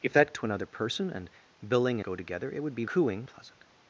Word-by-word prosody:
If -, -, 0 dB
that 145 Hz, 0 st, +8 dB
to -, -, -5 dB
another 100 Hz, -3 st, -1 dB
person 125 Hz, -, -2 dB
and 90 Hz, -, -9 dB, 0.4 s
billing 125 Hz, -1 st, +3 dB
go 95 Hz, -1 st, -5 dB
together, 90 Hz, +7 st, -6 dB
it 145 Hz, -, -5 dB
would 150 Hz, -4 st, -4 dB
be 115 Hz, 0 st, -2 dB
cooing 115 Hz, -, +1 dB
pleasant. 130 Hz, -, -18 dB
115 Hz, 215 wpm, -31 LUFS, 100-135 Hz, 0.4 s, that